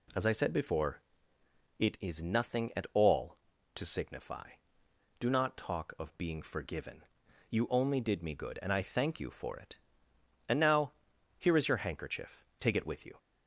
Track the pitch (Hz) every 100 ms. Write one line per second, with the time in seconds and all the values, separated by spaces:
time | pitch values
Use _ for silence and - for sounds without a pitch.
0 | - 95 104 110 - 160 - 80 76 69
1 | _ _ _ _ _ _ _ _ 107 -
2 | 95 80 85 110 120 120 113 - - 104
3 | 104 71 62 - _ _ _ - 85 -
4 | - 67 - 67 - - _ _ _ _
5 | _ _ 120 131 131 - - 87 78 -
6 | 80 - 85 80 - 78 71 80 - -
7 | - _ _ - _ 113 120 127 135 139
8 | 113 95 82 73 60 - 95 98 - -
9 | 147 - 62 - 58 - - - _ _
10 | _ _ _ _ - 131 156 151 143 _
11 | _ _ _ _ 175 160 139 117 90 76
12 | 71 - - - _ _ 120 98 - 71
13 | - - _ _